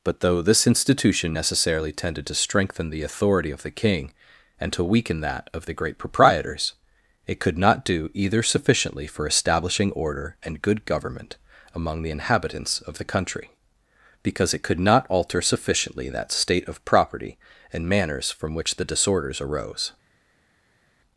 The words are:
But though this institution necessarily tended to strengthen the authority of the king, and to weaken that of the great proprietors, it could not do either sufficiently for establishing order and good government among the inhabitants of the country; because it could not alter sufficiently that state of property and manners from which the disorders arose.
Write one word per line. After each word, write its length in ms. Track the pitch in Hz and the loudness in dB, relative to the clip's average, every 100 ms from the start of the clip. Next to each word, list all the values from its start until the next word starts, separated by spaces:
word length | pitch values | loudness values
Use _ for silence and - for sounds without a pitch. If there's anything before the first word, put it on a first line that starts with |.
But 180 | - - | -2 0
though 200 | 92 87 | 2 4
this 240 | 85 110 | 4 6
institution 680 | - 117 - 135 113 - 85 | 6 4 4 4 4 2 -2
necessarily 600 | 80 82 90 - 80 78 | -2 -2 0 0 0 -2
tended 340 | - 85 76 73 | -4 -4 -4 -6
to 60 | |
strengthen 560 | - - 104 95 - 82 | -4 0 2 0 -2 -6
the 140 | 78 | -4
authority 480 | 73 - 101 95 76 | -6 0 4 4 0
of 120 | 69 | -6
the 80 | - | -10
king, 400 | - 110 90 67 _ _ - _ _ | 0 0 0 -4 _ _ -20 _ _
and 120 | 85 | -6
to 100 | - | -2
weaken 380 | 87 113 - 80 | 2 2 2 -4
that 280 | 76 65 - | -4 -6 -10
of 120 | 87 - | -10 -10
the 80 | |
great 240 | 78 82 - | -6 -6 -6
proprietors, 760 | - - 139 78 - - - - _ _ _ _ - | -6 6 6 6 -4 -6 -6 -8 _ _ _ _ -8
it 120 | 95 | -2
could 180 | 98 78 | -2 4
not 280 | 98 131 - | 4 4 2
do 240 | 87 78 | -2 -2
either 280 | 98 98 110 | -2 0 2
sufficiently 640 | - - - 123 - - 76 | 2 2 4 2 0 -6 -10
for 200 | - - | -6 -2
establishing 640 | - - 82 87 - 98 | 0 2 2 0 0 0
order 440 | - 78 71 73 - | 0 -4 -4 -10 -10
and 180 | 82 73 | -10 -2
good 240 | - 107 - | 0 0 0
government 500 | 76 69 64 - - _ - - 87 | -4 -4 -12 -14 -20 _ -20 -14 -6
among 260 | 82 80 | -6 -4
the 80 | 80 | -6
inhabitants 680 | 76 - 110 80 76 - - | -6 0 0 0 -6 -6 -6
of 160 | - 76 | -8 -10
the 60 | |
country; 480 | - 98 90 - - _ _ _ _ _ _ _ | -2 -2 -2 -8 -12 _ _ _ _ _ _ _
because 300 | 98 - 90 | -6 0 0
it 100 | - | 0
could 160 | - 85 | -2 0
not 260 | 95 123 - | 4 4 4
alter 320 | 92 - 90 | -2 0 -2
sufficiently 640 | - 127 - - - - 64 | 0 -2 0 -2 -2 -8 -8
that 240 | 60 52 | -8 -6
state 340 | - - 90 - | -4 0 0 -2
of 180 | - - | -12 4
property 520 | 101 85 - - - _ - - | 4 6 -2 -12 -14 _ -20 -12
and 160 | 82 85 | -6 0
manners 420 | 101 85 67 - | 0 0 -4 -6
from 240 | - 80 80 | -6 -6 -4
which 200 | - - | -4 -4
the 100 | 82 | -4
disorders 560 | 78 - 95 71 65 | 0 2 0 -2 -6
arose. 500 | 69 71 52 - - _ _ _ _ _ _ _ _ _ _ _ _ | -6 -6 -6 -8 -8 _ _ _ _ _ _ _ _ _ _ _ _